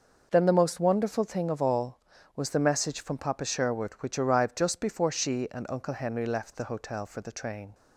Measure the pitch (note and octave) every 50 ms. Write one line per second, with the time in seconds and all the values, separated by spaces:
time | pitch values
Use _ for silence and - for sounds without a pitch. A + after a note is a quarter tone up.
0 | _ _ _ _ _ _ - F3 F3+ F3+ F3+ F3+ F3 E3 - - E3+ F3+ F#3+ G#3+
1 | A3 G#3 - A#3 G#3+ - - F#3+ E3+ E3 D#3 D3 C#3+ C3 B2 A#2+ B2 B2+ C3 _
2 | _ _ _ - - _ _ - C#3 - - D3+ D3 D3 D3 - - D#3 C#3+ -
3 | - - D3 - - D3 C3 - C3 - - - C3 B2 A#2+ A2 A2 G2+ - _
4 | - B2+ - C#3 C3 C3 B2+ B2 B2 A#2+ _ - E3+ F3+ - _ - G#3+ - -
5 | F3 D#3+ - - - C#3+ B2+ B2 B2+ - - B2 A#2 - C3 B2+ - - C3 -
6 | C3+ A#2 A2+ A#2 A#2 A#2 A#2 A2+ A2 - _ - A#2+ - A#2+ G#2+ - - A#2+ G#2+
7 | G2+ - - A#2 G#2 A2+ - - - A#2 G#2 G#2 G2+ G2+ G#2 _ _ _ _